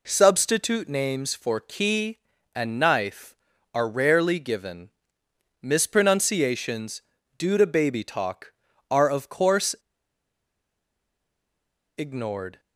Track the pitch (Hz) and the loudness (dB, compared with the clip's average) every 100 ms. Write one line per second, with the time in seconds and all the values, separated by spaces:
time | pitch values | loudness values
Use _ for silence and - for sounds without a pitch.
0 | - - 202 196 - 226 - 226 160 143 | -4 6 6 6 0 0 0 -4 -4 -4
1 | 135 135 135 - 123 110 - - 202 214 | -2 -4 -6 -6 -4 -4 -6 -4 0 0
2 | 214 220 _ _ _ - 117 117 165 131 | -4 -10 _ _ _ -6 -6 0 2 2
3 | 101 - - _ _ _ _ 120 117 117 | -2 -8 -20 _ _ _ _ -4 -2 0
4 | 139 165 170 175 127 107 95 87 87 _ | 4 4 2 -2 -4 -6 -6 -14 -18 _
5 | _ _ _ _ _ _ 127 156 - 214 | _ _ _ _ _ _ -2 0 2 2
6 | 202 196 - 196 131 123 - 113 110 - | 4 2 0 0 0 -2 -6 -8 -8 -14
7 | _ _ _ _ 175 202 196 160 147 120 | _ _ _ _ -2 2 4 4 0 -2
8 | 104 - 92 - - _ _ _ _ 139 | -6 -6 -6 -6 -18 _ _ _ _ 2
9 | 147 143 - - 185 196 - - _ _ | 4 2 -6 0 2 2 -2 -6 _ _
10 | _ _ _ _ _ _ _ _ _ _ | _ _ _ _ _ _ _ _ _ _
11 | _ _ _ _ _ _ _ _ _ - | _ _ _ _ _ _ _ _ _ -12
12 | 147 131 110 101 92 - _ | -10 -6 -6 -6 -10 -14 _